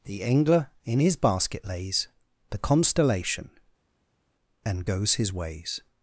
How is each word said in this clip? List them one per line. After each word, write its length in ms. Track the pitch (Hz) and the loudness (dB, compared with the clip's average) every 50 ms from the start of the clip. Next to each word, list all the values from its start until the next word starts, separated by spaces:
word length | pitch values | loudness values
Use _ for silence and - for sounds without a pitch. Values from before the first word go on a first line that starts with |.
| _ | _
The 180 | - 98 95 95 | -10 -8 -6 0
angler 480 | 120 127 143 151 151 170 170 143 - _ _ _ | 2 2 4 4 4 4 2 2 -2 _ _ _
in 160 | 110 113 131 | -2 0 2
his 160 | 151 190 170 | 2 2 2
basket 520 | - - 117 95 92 - - - - - | 2 2 2 2 2 -2 -4 -6 -8 -8
lays 420 | 101 92 87 92 95 92 - - - _ _ _ _ _ _ _ _ | -8 -8 -8 -6 -4 -4 -4 -4 -6 _ _ _ _ _ _ _ _
The 60 | - | -8
constellation, 920 | - - - 143 156 170 - - - 151 135 107 90 90 - - - - - _ _ _ _ _ _ _ _ _ _ _ _ _ _ _ _ _ _ _ _ _ _ _ | -6 0 2 4 4 4 4 2 4 4 4 2 0 -2 -4 -6 -6 -8 -16 _ _ _ _ _ _ _ _ _ _ _ _ _ _ _ _ _ _ _ _ _ _ _
and 220 | 110 95 90 90 | -4 -4 -2 -2
goes 320 | 110 95 95 104 104 - | -2 -2 0 0 0 0
his 160 | - 113 98 | 0 -2 -4
ways. 500 | 95 90 85 80 80 80 85 - - - _ _ _ _ | -4 -6 -8 -8 -10 -10 -10 -10 -12 -12 _ _ _ _